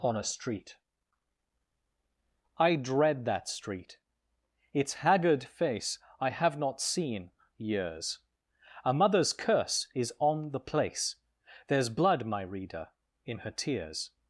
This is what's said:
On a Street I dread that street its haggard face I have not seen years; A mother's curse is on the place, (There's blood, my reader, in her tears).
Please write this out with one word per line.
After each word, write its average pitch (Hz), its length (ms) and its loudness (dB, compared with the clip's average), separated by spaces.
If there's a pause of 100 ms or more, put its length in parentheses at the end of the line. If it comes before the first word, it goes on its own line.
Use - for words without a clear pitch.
On 117 140 0
a 104 60 -4
Street - 540 -6 (1800)
I 170 180 6
dread 135 500 4
that 104 220 0
street - 520 -8 (760)
its 139 200 0 (120)
haggard 165 380 4
face - 560 -4 (200)
I 131 120 0
have 160 260 0
not 135 240 -4
seen 113 480 -4 (280)
years; 92 640 -4 (680)
A 131 80 2
mother's 185 400 4
curse - 600 0
is 120 240 -2
on 151 320 0
the 139 80 -6
place, - 560 -4 (500)
(There's 131 240 0
blood, 120 380 2
my 104 140 -4
reader, 92 480 -8 (360)
in 117 140 -8
her 107 140 -10
tears). 87 600 -6 (180)